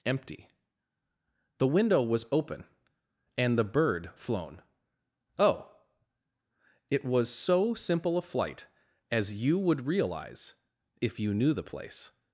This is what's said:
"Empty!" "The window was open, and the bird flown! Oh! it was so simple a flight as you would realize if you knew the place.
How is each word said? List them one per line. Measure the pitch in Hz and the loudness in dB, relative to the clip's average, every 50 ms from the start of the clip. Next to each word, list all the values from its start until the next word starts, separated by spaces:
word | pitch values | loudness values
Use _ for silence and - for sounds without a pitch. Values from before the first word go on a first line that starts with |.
| _ | _
"Empty!" | - 135 135 - - - - - _ _ _ _ _ _ _ _ _ _ _ _ _ _ _ _ _ _ _ _ _ _ _ | 0 -2 -2 -4 -10 -14 -14 -16 _ _ _ _ _ _ _ _ _ _ _ _ _ _ _ _ _ _ _ _ _ _ _
"The | 135 131 | 0 2
window | 143 190 226 226 190 147 | 4 4 4 4 4 4
was | 123 113 113 117 - - | 4 4 0 0 0 0
open, | 135 156 151 - 78 - - _ _ _ _ _ _ _ _ _ _ _ _ _ _ | -2 -2 0 -2 -10 -12 -12 _ _ _ _ _ _ _ _ _ _ _ _ _ _
and | - 123 123 120 117 | 0 2 2 4 2
the | 110 | 2
bird | 101 - 147 165 139 92 85 85 80 - | 2 2 2 2 2 0 -2 -4 -10 -16
flown! | - - - 113 92 82 71 78 - _ _ _ _ _ _ _ _ _ _ _ _ _ _ _ - | -12 -4 -4 -4 -4 -4 -8 -14 -18 _ _ _ _ _ _ _ _ _ _ _ _ _ _ _ 2
Oh! | 202 196 113 - - - - _ _ _ _ _ _ _ _ _ _ _ _ _ _ _ _ _ _ _ _ _ _ _ | 2 2 2 0 -8 -18 -20 _ _ _ _ _ _ _ _ _ _ _ _ _ _ _ _ _ _ _ _ _ _ _
it | 139 139 - | -2 -2 0
was | 127 127 123 120 - | 2 2 2 2 0
so | - - - - 180 180 196 233 233 | -4 -6 0 2 4 4 4 0 -2
simple | - - - 170 175 170 180 170 175 | -4 -2 0 0 0 0 0 -2 -2
a | |
flight | - - - 127 98 78 67 - - _ _ _ _ _ _ _ _ _ | -4 -2 -2 -2 -2 -2 -4 -12 -18 _ _ _ _ _ _ _ _ _
as | 117 113 104 98 | -2 -2 -2 -2
you | 104 104 117 135 165 190 | -4 -2 0 2 2 2
would | 196 175 160 139 123 | 2 2 0 0 0
realize | 135 175 196 120 92 85 78 73 - 60 - - - - _ _ _ _ _ _ _ _ _ | -2 0 0 0 -2 -2 -6 -8 -10 -12 -12 -12 -14 -14 _ _ _ _ _ _ _ _ _
if | - 117 - - | -4 -4 -2 -2
you | 107 104 101 | -2 0 0
knew | 104 123 156 151 | 2 2 2 2
the | 98 | 0
place. | 80 - - 69 - - - - - - _ _ _ _ | -4 -8 -10 -12 -12 -12 -12 -14 -14 -14 _ _ _ _